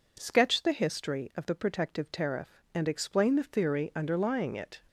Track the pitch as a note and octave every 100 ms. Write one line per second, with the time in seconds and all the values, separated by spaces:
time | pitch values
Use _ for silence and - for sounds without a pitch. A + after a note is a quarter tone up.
0 | _ - - A#3+ B3+ - E4 C#4+ D#3+ -
1 | - C#3 C3 - D#3+ E3+ G#3 - D#3+ -
2 | D3+ - D3 C3 D#3+ - _ E3+ D#3 D3+
3 | - G3 G#3+ C#4 - - E3 C#3+ D3+ -
4 | D#3 E3+ G#3 C4 D3 G#2 - - _